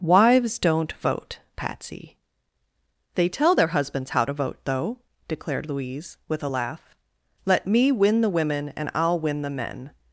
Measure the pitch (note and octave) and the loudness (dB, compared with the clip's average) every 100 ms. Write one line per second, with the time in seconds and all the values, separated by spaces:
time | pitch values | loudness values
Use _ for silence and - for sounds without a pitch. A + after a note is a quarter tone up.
0 | D#3+ F#3 A3+ B3+ A#3+ - F3 D#3+ D#3+ - | 6 6 8 6 2 0 2 2 -2 -2
1 | - - - - _ - - - - - | -2 -2 -8 -18 _ -8 -8 -8 -14 -14
2 | - _ _ _ _ _ _ _ _ _ | -16 _ _ _ _ _ _ _ _ _
3 | _ - F3+ - D4+ F4+ D#3+ D3+ C#3 C#3 | _ -2 -2 2 2 4 2 0 -2 -6
4 | C3 C3+ A#2 C#3+ C3 - - C3 E3 B3 | -2 -2 -2 -2 -6 -4 -4 -4 -4 -8
5 | _ _ - D#3 - C3 D3+ C#3 B2+ C3 | _ _ -10 -8 -6 -6 -4 -6 -6 -10
6 | - - _ D#3 C#3+ C3 A#2+ D3+ _ _ | -12 -20 _ -4 -2 -2 -4 -8 _ _
7 | _ _ _ _ - F#3 - A3+ C4+ A#3+ | _ _ _ _ 0 0 2 2 2 4
8 | G3+ A3+ A3 E3+ D3+ C#3+ D3 - D3+ - | 4 4 2 0 0 -2 -4 -6 -4 0
9 | E3 F3 D3+ D3 C#3+ C#3 A#2+ G#2+ C3 _ | 0 0 0 -2 -4 -4 -6 -8 -14 _
10 | _ | _